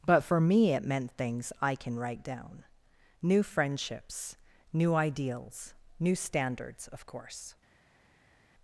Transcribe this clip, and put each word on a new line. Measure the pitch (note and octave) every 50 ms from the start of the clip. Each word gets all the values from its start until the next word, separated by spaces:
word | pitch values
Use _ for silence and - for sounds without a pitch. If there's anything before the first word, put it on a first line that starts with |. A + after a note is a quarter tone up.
| -
But | - F3+ D3+ -
for | - F3 E3
me | D#3+ E3+ F#3+ A3+ A3+ F#3+ C3+
it | C3 -
meant | C3+ C3+ C3+ B2+ A#2+
things | _ - B2+ A#2+ A#2 A#2+ A#2+ - - -
I | C#3 C#3 C3+
can | - - B2+ A#2+
write | A#2 A#2+ B2 A#2+ A2 -
down: | C#3 B2+ A#2 A#2 - - - - _ - _ _ _ _ _ _ _ _ _
new | - F3 F#3+ G3+ G3+
friendships, | - - - D3 C#3 C#3+ C3+ - - A#2 - - - - - - - - _ - - _ _ _ -
new | - D#3+ E3 E3+ E3
ideals, | D#3 D#3 D#3 C3+ C#3+ C#3 B2+ A#2+ B2 B2+ A2 - - - - - - - - - -
new | E3 F3+ F#3
standards, | - - - - D3+ C3+ B2+ B2 A#2 B2 B2+ B2 - - -
of | - - -
course. | - - B2 A2+ - - - - - - _ _ _ _ _ _ _ _ _ _ _ _ _ _ _ _ _ _ _ _ _